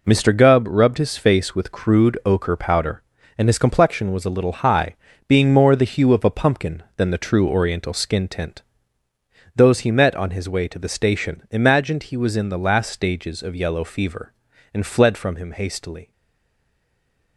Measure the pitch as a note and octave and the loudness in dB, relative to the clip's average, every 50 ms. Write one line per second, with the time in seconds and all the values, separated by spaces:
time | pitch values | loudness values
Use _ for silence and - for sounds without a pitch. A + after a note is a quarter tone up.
0 | _ G2+ G#2+ - - A2+ G#2 G#2+ B2+ C3+ C3 B2+ A2+ - F#2 G#2 A2+ B2 A#2+ - | _ 2 2 4 4 0 4 6 6 6 6 4 2 0 2 2 2 2 2 -2
1 | D3+ - - - - G#2+ G2 F#2+ F2 - - F#2+ F2+ - - - - A2 G#2+ A2 | -6 -6 -8 0 2 2 2 2 0 -2 -6 -6 -6 -6 -14 -6 0 2 4 4
2 | A2+ A#2+ A#2 - _ G2+ G2 F#2 - - F2+ - - - F2 E2+ D#2 D2+ - - | 4 2 0 -2 _ 0 0 0 0 -4 -4 -4 -2 0 0 0 0 -4 -10 -12
3 | _ _ _ _ _ _ _ - G#2+ A#2 A2+ - - B2+ - - E3+ D#3 - - | _ _ _ _ _ _ _ 0 0 0 2 2 0 0 4 4 2 2 2 -6
4 | G#2+ G2 F#2 F#2 - G2 F2+ F#2+ F#2 F2+ F2 - - C3 G#2+ E2 - E2+ - _ | -6 -4 -4 -4 -4 -4 -4 -2 -4 -4 -4 -2 0 0 2 2 -2 -4 -10 _
5 | _ _ _ _ _ _ C3+ C#3 C#3 C#3 C3+ C#3 C#3 C#3 C#3 B2+ B2+ - - - | _ _ _ _ _ _ 2 4 4 4 4 6 6 6 4 4 2 -2 0 0
6 | C#3 B2+ B2 A2 - G2+ - - - D3+ C3+ - - E2+ D#2+ E2 - _ _ - | 2 4 4 4 2 0 -2 0 -2 -2 -2 -2 -6 -8 -8 -10 -16 _ _ -4
7 | G2 F#2 F2+ E2+ - - - G#2+ G2 C#2 - F#2 F2 E2+ E2+ E2+ - - - - | -2 -2 -2 -4 -4 0 0 2 2 2 0 0 0 -2 -2 -6 -8 -8 -8 -8
8 | - _ - G2 F#2+ F#2 - - E2 D#2 _ - _ _ _ _ _ _ _ _ | -4 _ -2 -2 -2 -4 -6 -8 -10 -10 _ -20 _ _ _ _ _ _ _ _
9 | _ _ _ _ _ _ _ _ _ - _ - B2+ C3 B2 - - A#2+ A2 B2+ | _ _ _ _ _ _ _ _ _ -8 _ 6 6 6 6 2 0 -2 2 2
10 | C#3+ C3+ - - F#2+ F#2 F2 F#2 F2 F#2+ F#2 F#2 F2+ E2+ - F2 F2+ F2+ - - | 2 2 2 -2 -6 -6 -6 -8 -8 -4 -4 -4 -4 -4 -8 -10 -10 -10 -4 -2
11 | - G#2 G#2 - - - - - _ _ - A2 A#2+ C3 C3+ D3 C#3 D#3+ D#3 D3 | -2 -2 0 -2 -6 -8 -10 -12 _ _ -4 0 2 2 2 2 0 -2 -6 -6
12 | - - C#3 B2 A#2+ A#2 G#2 A2 G2+ G2+ F#2 F2 F#2 F#2+ G2+ A2+ A2+ - - _ | -8 -10 -6 -4 -4 -2 -2 -4 -4 -4 -6 -4 -2 0 0 0 -2 -4 -8 _
13 | G2 F#2 F2+ F2 - E2+ D#2+ - - F2 F2 F2 F2+ E2+ E2 E2 D#2+ - - - | -4 -4 -4 -4 -8 -10 -12 -10 -10 -10 -6 -4 -4 -4 -4 -4 -6 -8 -6 -6
14 | G2 F2 E2 - - _ _ _ _ _ _ _ _ _ - G#2 G2 - - - | -6 -6 -6 -10 -16 _ _ _ _ _ _ _ _ _ -8 -8 -8 -4 2 2
15 | A#2+ A#2 G2 - - G2 F2 E2 F2+ E2+ E2 - G2 F#2 - - - F2 D#2+ D#2+ | 2 2 2 -2 -8 -8 -8 -8 -12 -14 -10 -10 -10 -8 -10 -12 -14 -14 -16 -16
16 | - _ _ _ _ _ _ _ _ _ _ _ _ _ _ _ _ _ _ _ | -18 _ _ _ _ _ _ _ _ _ _ _ _ _ _ _ _ _ _ _
17 | _ _ _ _ _ _ _ | _ _ _ _ _ _ _